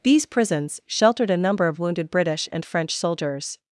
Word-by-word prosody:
These 300 +4 +6
prisons 170 - -1
sheltered 230 +1 +3
a 185 - +3
number 185 0 +2
of 160 -2 -3
wounded 175 -1 -3
British 165 -4 0
and 165 0 -6
French 165 -3 -2
soldiers. 150 -5 -4
175 Hz, 175 wpm, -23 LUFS, 160-205 Hz, -, These